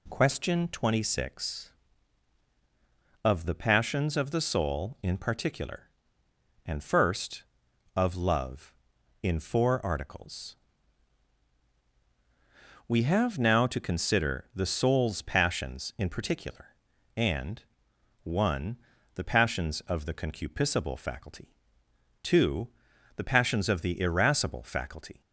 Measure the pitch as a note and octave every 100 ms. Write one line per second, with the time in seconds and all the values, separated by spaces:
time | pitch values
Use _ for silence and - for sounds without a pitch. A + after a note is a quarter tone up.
0 | - - C#3 - - E3+ E3+ - A2+ A2
1 | G#2+ - B1+ - - - - _ _ _
2 | _ _ _ _ _ _ _ _ _ _
3 | _ _ A2+ F#2 E2 E2 A2+ G#2+ A#2 C#3+
4 | D3+ D3 C#3 D#3+ - - D2 C#2+ G2 -
5 | F#2 F#2 - A2+ D#3+ - - - _ _
6 | _ _ _ _ _ _ - D2 - F3
7 | F#2 F#2+ - - _ _ _ _ _ -
8 | F#2 F2+ F2+ D#2 C2 C2 - _ _ _
9 | _ _ G2 D#2+ - A#2 B2 B2+ G2 D2
10 | C#2 - - - - - _ _ _ _
11 | _ _ _ _ _ _ _ _ _ _
12 | _ _ _ _ _ - - - - A#2
13 | A#2+ G3 B3 F#3+ A#2 A2+ B2 A#2+ - E2+
14 | - G#2 D2 C2 - F#2 G2 - B2+ C3+
15 | A#2+ G2 - F#2+ F2 - C2+ C2 - -
16 | F2+ - - E3 - - - _ _ _
17 | _ - A2+ C#2+ C#2 A2+ _ _ _ _
18 | _ _ F2+ E2+ G#2 C#2 E2+ B2 _ _
19 | _ - E2 A#2 A#2 - E2 D2+ - F2
20 | D2+ - D#2 - F2+ - C#3+ B2 D2 B1+
21 | - A#1+ - - - _ _ _ _ _
22 | _ _ - F3 F#2 C#2 A#2+ _ _ _
23 | _ - G2+ B2+ A#2+ A2 F#2+ F#2 F2+ F2
24 | F2+ E2+ A#2 D3 - B1 - - B1 D#2
25 | - - _